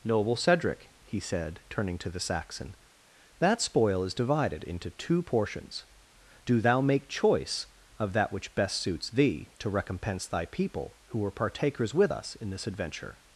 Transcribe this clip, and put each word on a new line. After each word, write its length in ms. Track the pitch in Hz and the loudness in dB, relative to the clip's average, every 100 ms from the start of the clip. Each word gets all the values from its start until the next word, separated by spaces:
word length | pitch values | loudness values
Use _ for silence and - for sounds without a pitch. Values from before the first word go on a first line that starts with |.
Noble 320 | 113 113 104 | 2 2 2
Cedric," 540 | 120 - 175 104 - - - | 2 4 4 2 -4 -12 -20
he 160 | - 101 | -6 -6
said, 400 | - 90 80 87 - | -2 -4 -4 -8 -8
turning 300 | - 98 87 | -4 -2 -4
to 100 | 92 | -6
the 100 | 87 | -6
Saxon, 560 | - 87 - - - - - _ _ - - - | -4 -4 -4 -12 -12 -14 -20 _ _ -20 -20 0
"that 240 | 170 175 | 2 2
spoil 420 | - 139 110 92 | 2 4 4 4
is 120 | 92 | 0
divided 480 | - 120 151 117 76 | -2 0 2 0 -2
into 260 | - 87 87 | -6 -6 -8
two 320 | - - 170 | -10 0 0
portions; 640 | 175 117 104 - - - - - - - - - | 2 0 0 -6 -10 -14 -14 -20 -20 -20 -20 -10
do 160 | - 120 | 2 4
thou 200 | 117 127 | 6 4
make 280 | 139 139 - | 4 2 0
choice 580 | - 214 117 - - - - - - | 2 4 4 0 -8 -10 -18 -20 -6
of 140 | 104 | -2
that 180 | 104 101 | 0 0
which 240 | 98 - | -2 -4
best 220 | - 98 - | -2 0 0
suits 340 | - 80 - | -2 -4 -2
thee, 400 | 113 143 73 - - | 2 2 2 -10 -8
to 100 | 110 | -2
recompense 560 | 95 - 92 110 92 | -2 -2 -4 -4 -4
thy 200 | - 92 | -4 -4
people 540 | 85 - 190 - - - - | -4 -4 -4 -4 -8 -12 -8
who 120 | 113 | -4
were 140 | 101 | -4
partakers 600 | - 110 - 147 - 110 | -2 -4 0 -2 0 -2
with 200 | 143 196 | 2 2
us 240 | - - | 2 -6
in 160 | - 107 | -10 -8
this 160 | 95 - | -6 -6
adventure." 540 | 98 85 - 55 - _ | -4 -6 -6 -14 -16 _